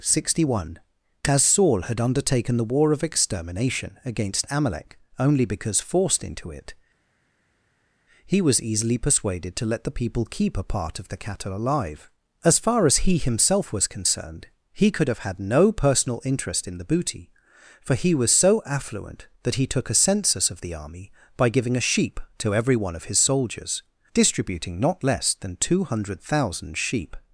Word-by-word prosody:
Sixty 160 0 +2
one, 100 - -4 0.5
As 140 -2 +5
Saul 160 - +5
had 120 +7 -6
undertaken 125 -1 0
the 120 - 0
war 150 +6 +2
of 150 - -5
extermination 105 - -2
against 105 -5 -3
Amalek 145 -2 -4 0.2
only 135 0 +2
because 105 -2 -1
forced 180 0 +1
into - - -12
it, - - -17 1.5
he 185 +2 +1
was 135 - +4
easily 115 +2 -1
persuaded 95 - 0
to 115 - -4
let 110 0 -4
the - - -6
people 115 -1 -4
keep 205 - -4
a 95 - -6
part - - -7
of - - -14
the - - -11
cattle 100 -1 -10
alive. 115 - -4 0.3
As 165 -1 +7
far 225 0 +1
as - - +4
he 180 -3 +2
himself 140 - +2
was 105 -3 +2
concerned, 85 -4 -2 0.2
he 205 +3 +3
could 160 -5 -1
have 120 -4 -3
had 95 -3 -8
no 130 - +4
personal 135 - +1
interest 135 -5 -2
in 90 -2 -11
the 90 - -15
booty, 160 - -3 0.5
for 135 - -1
he 175 +7 0
was 120 -8 +4
so 205 +4 +6
affluent 140 -1 -9 0.2
that 120 - -1
he 130 0 -1
took 130 -2 -4
a 115 - -4
census 195 - +5
of 90 - -15
the 85 -2 -9
army 85 +6 -16 0.2
by 125 -2 +3
giving 125 +1 -1
a - - -1
sheep - - 0 0.2
to 105 -1 -1
every 125 +3 +2
one 95 -7 -4
of - - -14
his 100 -1 +3
soldiers, 135 -5 0 0.3
distributing 95 - 0
not - - -1
less - - +2
than 95 -2 -12
two 180 - +1
hundred 105 - -6
thousand 150 -5 -4
sheep. - - -3
120 Hz, 175 wpm, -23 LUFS, 100-150 Hz, 1.5 s, As